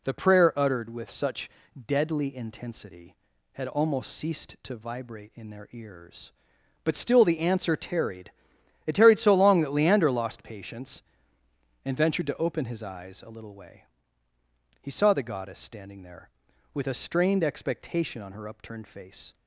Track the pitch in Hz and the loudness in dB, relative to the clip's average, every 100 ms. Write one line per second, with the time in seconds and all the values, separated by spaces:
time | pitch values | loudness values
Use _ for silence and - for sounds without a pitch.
0 | - 123 190 185 170 143 139 127 113 117 | -6 0 4 8 6 4 0 0 -4 -8
1 | 110 - 139 - - _ _ 139 113 143 | -10 -4 -4 -4 -14 _ _ -18 -2 0
2 | 151 156 139 127 113 - 123 113 98 87 | 0 -2 -2 -4 -10 -8 -10 -10 -14 -18
3 | 87 _ _ _ _ - 127 147 156 135 | -20 _ _ _ _ -8 -4 0 0 0
4 | - - 160 156 - - - 117 117 123 | -4 -6 -6 -6 -8 -16 -12 -10 -8 -10
5 | 120 110 104 - 110 104 104 120 110 87 | -10 -14 -14 -14 -14 -12 -14 -14 -14 -16
6 | 85 - - _ _ _ _ _ - - | -18 -18 -18 _ _ _ _ _ -4 -4
7 | - 247 190 160 170 185 - 160 - 175 | 6 6 8 4 2 0 0 -2 -2 -2
8 | 123 92 92 _ _ _ _ _ - 170 | -2 -6 -16 _ _ _ _ _ -4 8
9 | 226 220 208 190 202 185 147 147 156 202 | 8 8 6 8 8 6 4 2 4 6
10 | 156 123 117 - - 107 92 117 131 - | 4 2 -2 -6 -14 -14 -12 -12 -12 -14
11 | _ _ _ _ _ _ _ _ 135 131 | _ _ _ _ _ _ _ _ -6 2
12 | 160 156 143 - 165 160 120 110 104 92 | 2 2 -4 -2 -2 -2 -6 -6 -8 -10
13 | 92 92 107 113 107 101 92 98 _ _ | -12 -16 -16 -14 -14 -16 -18 -20 _ _
14 | _ _ _ _ _ _ _ _ - - | _ _ _ _ _ _ _ _ -10 2
15 | 208 165 117 98 95 90 - 107 98 101 | 2 2 -2 -8 -8 -12 -12 -12 -14 -14
16 | 90 85 - _ _ _ _ 143 139 127 | -16 -16 -20 _ _ _ _ -6 -4 -6
17 | - 175 185 196 156 - - 123 - 170 | -2 2 2 2 0 -2 -6 -6 -4 -4
18 | 165 113 101 101 107 110 - 113 107 101 | -4 -6 -10 -10 -12 -12 -12 -12 -12 -16
19 | 95 - - _ | -16 -14 -16 _